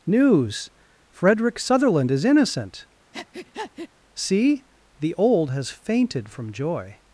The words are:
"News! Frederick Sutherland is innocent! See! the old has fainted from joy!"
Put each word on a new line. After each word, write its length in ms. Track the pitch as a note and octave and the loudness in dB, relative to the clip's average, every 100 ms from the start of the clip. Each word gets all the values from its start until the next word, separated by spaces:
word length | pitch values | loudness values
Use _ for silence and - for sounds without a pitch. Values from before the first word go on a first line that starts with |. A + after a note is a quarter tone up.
| - | 2
"News! 640 | A3+ C#4 F3 A2+ - - _ _ _ _ | 4 6 4 2 -6 -14 _ _ _ _
Frederick 500 | - F3+ A3 A#3 - | 0 2 4 0 -4
Sutherland 500 | - B3+ C4 D#3+ B2+ | 0 2 4 2 2
is 140 | C3+ | 0
innocent! 640 | A3 D4+ A#3+ C#3+ F#2+ - - _ _ - - F4 - - G#4+ - E4+ _ _ | 4 4 2 -2 -10 -14 -20 _ _ -18 -16 -18 -16 -12 -12 -12 -18 _ _
See! 500 | - - G3 C4 C#4+ _ _ _ _ | -12 -2 0 2 0 _ _ _ _
the 140 | D#3 | -6
old 360 | E3 A3+ G3+ D3+ | 0 2 2 0
has 200 | C3+ B2+ | -4 -8
fainted 580 | - - A#3 B3 C3 G#2 | -10 -4 0 0 -4 -10
from 240 | - A2 | -12 -12
joy!" 480 | G#2 D3 D3+ F#2+ G2 _ | -8 -6 -6 -10 -20 _